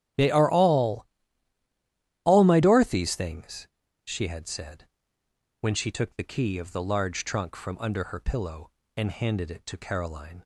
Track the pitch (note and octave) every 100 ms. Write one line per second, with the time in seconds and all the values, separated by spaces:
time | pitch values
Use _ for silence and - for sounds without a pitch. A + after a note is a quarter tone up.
0 | _ - C#3 D3+ D3+ F3 F#3 D3 A#2 G2+
1 | _ _ _ _ _ _ _ _ _ _
2 | _ _ - G3 F#3 E3 F3 A#3+ A#3+ G2
3 | E2+ - F2+ D#2 - - - _ _ _
4 | - - F#2+ E2 D#2 - D#2+ E2 _ _
5 | _ _ _ _ _ _ A2 G#2 A2 -
6 | A2+ - F#2+ - A2+ F2+ F2 F#2 F2+ G#2
7 | F#2+ F2 - A2+ F2+ - - F#2 A2+ G2+
8 | F2+ - - B2+ F2+ D#2+ - _ _ -
9 | G#2+ - A#2 G#2 E2+ D#2+ - - - F#2+
10 | E2+ D#2 D2+ F2